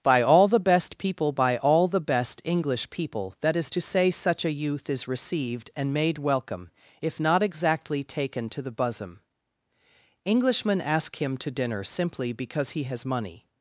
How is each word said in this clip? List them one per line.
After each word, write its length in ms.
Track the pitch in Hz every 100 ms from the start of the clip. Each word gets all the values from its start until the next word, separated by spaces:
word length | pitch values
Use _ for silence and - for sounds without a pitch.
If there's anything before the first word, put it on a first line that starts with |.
By 200 | 139 127
all 240 | 120 165 196
the 120 | 220
best 380 | 185 180 - -
people 340 | 190 180 147
by 260 | 135 127 123
all 300 | 143 160 180
the 140 | 185
best 400 | 151 127 123 -
English 460 | - 175 147 123 -
people, 460 | - 160 110 98 -
that 140 | 151
is 140 | 165 156
to 120 | 180
say 300 | - 190 185
such 340 | - 185 170
a 60 | 165
youth 380 | 147 151 143 -
is 200 | 135 -
received 640 | 127 - 170 123 120 -
and 180 | - 139
made 240 | 147 160 156
welcome, 520 | 143 135 - 90 87 _ _ _
if 200 | 160 -
not 220 | 160 180
exactly 640 | 208 156 165 160 - 147
taken 440 | 139 - 135 127 113
to 100 | -
the 100 | 131
bosom. 500 | 113 123 110 92 92 _ _ _ _ _ _ _ _ _ _
Englishmen 580 | 185 233 254 240 214 196
ask 380 | 147 156 - -
him 160 | 139 131
to 100 | 147
dinner 340 | 127 123 104
simply 480 | 98 - 175 - 123
because 400 | 113 127 151 135
he 120 | 156
has 220 | 131 123
money. 420 | 135 127 101 85 _ _